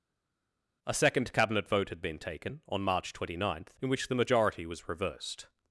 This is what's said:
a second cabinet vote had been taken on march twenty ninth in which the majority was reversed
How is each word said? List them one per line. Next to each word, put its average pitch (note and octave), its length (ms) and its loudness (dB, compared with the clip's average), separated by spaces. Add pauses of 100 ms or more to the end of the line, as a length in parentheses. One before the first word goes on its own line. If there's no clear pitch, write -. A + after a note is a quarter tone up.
(840)
a A#2+ 120 -2
second C#3 360 4
cabinet G#2+ 360 4
vote G2 220 2
had E2+ 120 -8
been D#2+ 160 -6
taken F#2 500 -8
on G2 140 -2
march F#2 320 0
twenty F2 320 -4
ninth F2 380 -6
in C3 60 -2
which - 180 0
the B2+ 80 -2
majority A2 500 2
was E2 240 -10
reversed - 580 -6 (220)